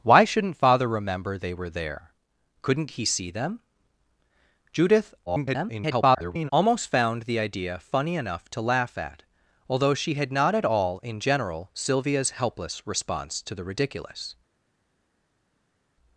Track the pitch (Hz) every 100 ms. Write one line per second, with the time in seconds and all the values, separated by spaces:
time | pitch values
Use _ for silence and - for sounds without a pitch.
0 | 110 139 220 220 196 156 131 127 123 110
1 | 101 92 95 98 92 90 87 82 80 73
2 | - _ _ _ _ _ - 135 147 -
3 | 110 - 90 95 147 233 _ _ _ _
4 | _ _ _ _ _ _ _ - 180 214
5 | - - - 175 135 131 170 110 151 127
6 | 131 127 90 90 151 147 208 240 - 131
7 | 117 117 113 113 107 101 90 92 - 131
8 | 151 170 113 85 _ - 117 127 123 -
9 | 76 71 _ _ _ _ - 127 139 139
10 | - 143 139 135 151 214 180 110 92 90
11 | 123 107 135 143 104 80 90 - - 135
12 | 135 143 131 - 120 - 87 - - 98
13 | - 85 76 - - 98 90 95 139 90
14 | - - - - _ _ _ _ _ _
15 | _ _ _ _ _ _ _ _ _ _
16 | _